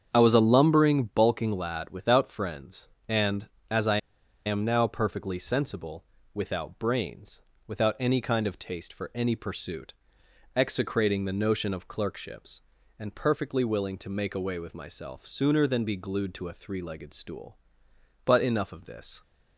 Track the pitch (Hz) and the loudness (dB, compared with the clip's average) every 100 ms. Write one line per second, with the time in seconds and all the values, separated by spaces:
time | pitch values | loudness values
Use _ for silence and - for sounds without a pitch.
0 | _ 120 117 113 110 123 160 156 151 147 | _ 6 8 8 8 8 8 6 4 2
1 | 117 - 110 113 113 95 85 82 82 92 | 0 4 4 4 -2 -2 -4 -6 -8 -4
2 | 117 127 131 - 92 73 67 - - _ | 4 4 4 -6 -6 -6 -14 -18 -20 _
3 | - 110 104 101 107 _ _ 110 107 104 | -4 0 0 -2 -8 _ _ 0 2 0
4 | _ _ _ _ 107 104 107 117 117 - | _ _ _ _ -4 -2 0 2 2 0
5 | 107 - 95 90 - 131 147 92 80 82 | -2 -2 -6 -8 -2 -2 -2 -6 -10 -12
6 | _ _ _ 101 95 87 73 - 113 127 | _ _ _ -6 -4 -4 -6 -4 -2 0
7 | 85 53 - - _ _ - 104 110 - | -2 -8 -20 -20 _ _ -12 0 0 2
8 | 123 131 - 113 104 92 - 87 - - | 0 0 2 0 0 -4 -8 -8 -10 -12
9 | 90 120 120 113 104 - - 80 - _ | -10 -4 -2 -2 -4 -8 -8 -10 -12 _
10 | _ _ _ _ - 123 135 - 117 117 | _ _ _ _ -6 -2 0 0 0 2
11 | 107 98 98 98 107 110 104 92 - - | 2 2 -2 0 0 0 -2 -4 -6 -4
12 | 101 - - 57 - - _ _ _ - | -4 -4 -14 -14 -16 -20 _ _ _ -12
13 | 104 - 147 151 143 135 120 104 98 95 | -12 -2 0 0 0 0 0 0 -2 -6
14 | 98 98 101 98 95 87 82 82 73 - | -6 -4 -4 -4 -4 -6 -8 -12 -14 -12
15 | 71 65 - - 139 151 143 123 110 98 | -14 -12 -14 -2 2 4 2 2 0 -4
16 | 90 98 98 - 90 - - 95 87 80 | -2 -2 -2 -6 -10 -10 -8 -6 -6 -10
17 | 76 - - 80 - - _ _ _ _ | -12 -14 -12 -12 -14 -20 _ _ _ _
18 | _ _ - 123 123 113 95 82 - 57 | _ _ 4 4 4 0 -4 -10 -16 -16
19 | - - _ _ _ | -16 -18 _ _ _